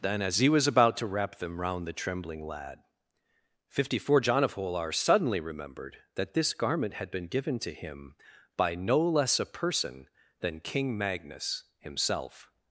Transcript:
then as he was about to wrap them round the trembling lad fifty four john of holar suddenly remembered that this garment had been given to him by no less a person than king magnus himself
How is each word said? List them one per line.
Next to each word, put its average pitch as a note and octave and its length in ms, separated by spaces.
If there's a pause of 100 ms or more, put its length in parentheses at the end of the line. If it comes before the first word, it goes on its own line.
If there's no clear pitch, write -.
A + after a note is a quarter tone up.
then G2+ 200
as F#2+ 180
he C3 100
was D3+ 180
about A#2 300
to - 80
wrap G2+ 320
them E2+ 240
round F2+ 260
the E2 60
trembling E2 520
lad C#2+ 340 (880)
fifty - 280
four C#3+ 220
john B2 240
of B2+ 120
holar F2 380
suddenly E3 460
remembered C#2+ 580 (180)
that F#2+ 180
this D#3 220
garment A#2 400
had F#2+ 160
been F2+ 160
given C3 320
to D#2+ 140
him C#2+ 420 (420)
by F2 160
no F#2+ 260
less D#3+ 400
a A2+ 60
person C2+ 640 (340)
than E2 180
king C3+ 380
magnus F2 680 (120)
himself D2 760 (180)